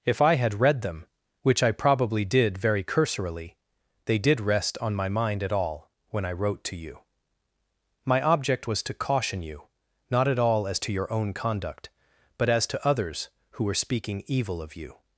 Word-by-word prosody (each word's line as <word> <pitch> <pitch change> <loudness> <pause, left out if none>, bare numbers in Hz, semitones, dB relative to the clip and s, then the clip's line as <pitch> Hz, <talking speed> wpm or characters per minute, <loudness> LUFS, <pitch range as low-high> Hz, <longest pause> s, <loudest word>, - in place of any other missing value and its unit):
If 125 - +1
I 155 +3 +7
had 115 -6 0
read 135 0 +5
them, 85 -4 -7 0.4
which 130 -1 +4
I 120 -3 +5
probably 120 -5 +2
did 105 -2 +3
very 105 0 +1
cursorily, 90 - -2 0.5
they 115 - +2
did 140 +3 +3
rest 105 -1 +1
on 110 -3 -2
my 95 -1 -2
mind 105 -1 -1
at 95 - -3
all 80 -7 -3 0.2
when 105 -3 -3
I 90 - -4
wrote 100 +2 -3
to - - -4
you. 80 -3 -12 1.0
My 130 0 +3
object 140 -5 +2
was 110 -3 0
to - - -5
caution 115 -9 -1
you, 75 -2 -12 0.5
not 125 +2 +3
at 135 -3 +1
all 110 -4 +3
as 95 - -1
to 110 - -3
your 95 +2 -3
own 110 -3 -2
conduct, 105 -3 -5 0.5
but 120 - +1
as 115 -1 +4
to - - -4
others 110 - 0 0.2
who - - -4
were 100 -1 -1
speaking 105 -6 -2
evil 110 - -2
of 80 -1 -12
you. - - -13
110 Hz, 190 wpm, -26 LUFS, 95-125 Hz, 1.0 s, I